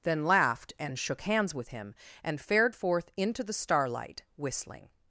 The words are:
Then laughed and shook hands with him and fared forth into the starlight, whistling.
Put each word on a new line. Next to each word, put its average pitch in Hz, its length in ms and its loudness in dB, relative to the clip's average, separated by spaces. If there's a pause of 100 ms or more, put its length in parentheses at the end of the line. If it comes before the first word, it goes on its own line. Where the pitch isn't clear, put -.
Then 160 220 0
laughed 156 520 4
and 139 200 -6
shook - 240 -4
hands 202 340 0
with 123 140 -6
him 104 260 -10 (280)
and 151 160 -4
fared 220 360 4
forth 175 420 0
into 220 260 0
the 208 100 -6
starlight, 127 720 0 (140)
whistling. - 540 -6 (180)